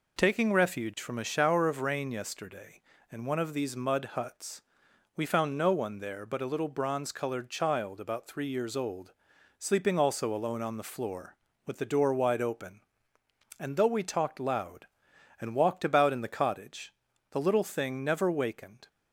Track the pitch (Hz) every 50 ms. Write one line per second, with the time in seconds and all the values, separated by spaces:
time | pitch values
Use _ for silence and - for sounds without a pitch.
0 | _ _ _ - 185 190 214 - 226 220 202 185 180 175 - 131 113 110 101 -
1 | - - 120 117 110 - - 156 151 156 170 170 165 160 143 135 131 139 143 143
2 | 139 135 120 107 98 - - - 104 95 95 95 - - - - _ _ - _
3 | _ _ - 113 117 131 151 160 165 156 147 147 143 135 127 127 127 135 135 139
4 | 131 117 - 135 120 123 - _ - - - - _ _ _ _ _ _ _ _
5 | _ _ _ - 156 - - 170 156 147 139 143 156 185 190 160 117 107 104 101
6 | 101 101 98 101 104 113 135 131 135 127 147 156 160 151 135 135 135 135 139 143
7 | 143 - - - - 131 131 127 120 123 - - 165 160 151 127 107 95 98 101
8 | 104 104 113 123 - - - 147 143 139 131 127 120 113 110 135 127 110 92 92
9 | 92 - _ _ _ _ _ _ - _ _ _ - - 202 196 185 202 185 170
10 | 147 139 127 - 135 113 107 107 110 117 117 117 113 113 113 110 101 - - -
11 | 123 104 92 90 90 - - _ _ _ _ _ _ - 123 - 139 117 139 143
12 | 143 139 135 127 127 123 120 117 120 117 113 - 101 92 98 110 _ _ _ _
13 | _ _ _ _ _ _ _ _ _ _ - - - 135 139 151 208 233 233 220
14 | 180 - - 175 160 147 - - 131 135 131 113 95 85 85 85 - _ _ _
15 | _ _ _ - - _ - _ 117 113 113 131 156 185 - - - 156 143 147
16 | 143 143 135 123 113 - - - 147 120 104 92 101 120 - - - - _ _
17 | _ _ _ _ _ _ - 143 143 180 202 214 190 - - - 139 131 131 131
18 | 135 147 160 160 190 180 170 147 131 117 113 - - 95 107 127 - _ _ _
19 | _ _